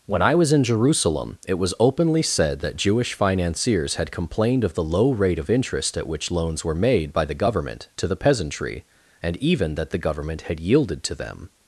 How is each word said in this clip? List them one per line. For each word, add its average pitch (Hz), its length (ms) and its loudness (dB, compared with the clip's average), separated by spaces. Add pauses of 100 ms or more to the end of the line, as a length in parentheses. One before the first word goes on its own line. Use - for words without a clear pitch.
When 92 160 2
I 117 100 6
was 165 180 4
in 147 120 6
Jerusalem 107 720 2 (100)
it 95 120 -2
was 90 200 0
openly 160 440 4
said 73 380 0
that 78 140 -6
Jewish 107 380 0
financiers 92 840 0
had 78 140 -4
complained 110 540 0
of 92 100 -2
the 87 100 -2
low 90 280 2
rate 95 260 2
of 78 100 -6
interest 110 480 -2
at 80 120 -4
which 78 240 -6
loans 82 340 -2
were 82 80 -2
made 87 400 0
by 80 120 0
the 73 100 -6
government 76 520 -2 (100)
to 90 100 -4
the 90 80 0
peasantry, 78 680 -2 (360)
and 85 160 -2
even 113 380 0
that 80 140 -4
the - 80 -4
government 78 460 -4
had 80 180 -6
yielded 95 420 2
to - 120 -6
them. 60 340 -12 (180)